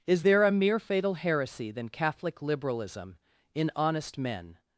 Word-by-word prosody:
Is 180 Hz, 0 st, +3 dB
there 195 Hz, +2 st, +7 dB
a 200 Hz, -, +6 dB
mere 200 Hz, +3 st, +3 dB
fatal 195 Hz, -1 st, -1 dB
heresy 145 Hz, -9 st, -2 dB
than 115 Hz, +1 st, -8 dB
Catholic 155 Hz, -, -3 dB
Liberalism 120 Hz, -, -5 dB, 0.3 s
in 155 Hz, +1 st, -1 dB
honest 155 Hz, 0 st, -1 dB
men? 95 Hz, -11 st, -7 dB
155 Hz, 150 wpm, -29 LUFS, 120-180 Hz, 0.3 s, there